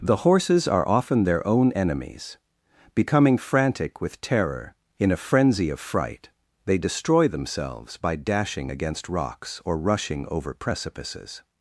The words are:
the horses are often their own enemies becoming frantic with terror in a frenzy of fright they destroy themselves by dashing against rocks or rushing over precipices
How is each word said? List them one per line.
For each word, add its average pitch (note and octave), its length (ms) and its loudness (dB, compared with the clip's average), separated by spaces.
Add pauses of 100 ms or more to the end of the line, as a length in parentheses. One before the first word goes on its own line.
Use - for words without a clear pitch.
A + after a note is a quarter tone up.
the - 220 2
horses F3+ 420 4
are F#2 200 2
often A2+ 380 2
their E2+ 200 2
own B2 260 4
enemies D2 640 -4 (580)
becoming C3+ 420 4
frantic C3+ 640 0
with - 200 -8
terror D2 540 -2 (220)
in G2 140 2
a F2+ 60 2
frenzy B2 520 4
of C#2+ 100 -6
fright - 500 -6 (360)
they F#2+ 120 2
destroy D#3+ 500 2
themselves C2+ 680 -6
by E2+ 180 -2
dashing D#2+ 560 -4
against D#2 400 -6
rocks D#2 560 -6
or E2 140 -2
rushing D#2+ 500 -2
over C#2+ 240 -6
precipices - 880 -10 (200)